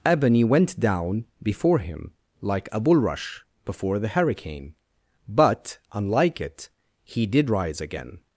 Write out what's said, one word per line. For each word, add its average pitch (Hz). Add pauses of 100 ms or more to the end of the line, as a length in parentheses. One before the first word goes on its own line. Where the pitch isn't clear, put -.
Ebony 135
went 139
down 101 (160)
before 147
him 80 (280)
like 98
a 110
bulrush 113 (240)
before 95
the 107
hurricane, 85 (540)
but, 110 (140)
unlike 107
it, - (340)
he 113
did 131
rise 90
again. 73 (160)